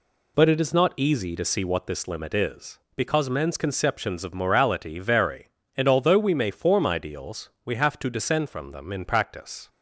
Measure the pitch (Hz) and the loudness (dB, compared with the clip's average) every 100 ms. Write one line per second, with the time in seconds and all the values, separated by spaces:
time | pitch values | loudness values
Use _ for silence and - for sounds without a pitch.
0 | _ _ _ - 156 160 160 170 180 - | _ _ _ 4 4 4 2 2 2 2
1 | 139 139 90 85 87 - 92 90 - 90 | 0 2 -2 -4 -2 -2 0 -2 -2 -6
2 | - 82 78 104 87 62 - - _ - | -6 -6 -2 0 -2 -4 -20 -20 _ -8
3 | 127 151 131 131 160 170 151 - 143 - | 0 0 0 -2 -2 -2 -4 0 -2 -2
4 | 110 87 90 92 92 107 135 92 82 82 | -6 -4 -6 -4 2 4 2 0 -4 -8
5 | 98 117 87 65 - _ _ - 135 131 | 2 2 2 -2 -18 _ _ 0 4 4
6 | 139 196 208 156 107 - 170 202 127 82 | 4 4 2 0 0 0 2 2 2 -2
7 | 78 71 69 110 - _ - 113 147 - | -4 -10 -10 -12 -14 _ -6 0 0 0
8 | 127 117 - 156 147 - 69 69 78 95 | -6 -4 -2 -2 -2 -8 -10 -12 -8 -8
9 | 90 113 - - - - - _ | 0 0 0 -8 -14 -16 -18 _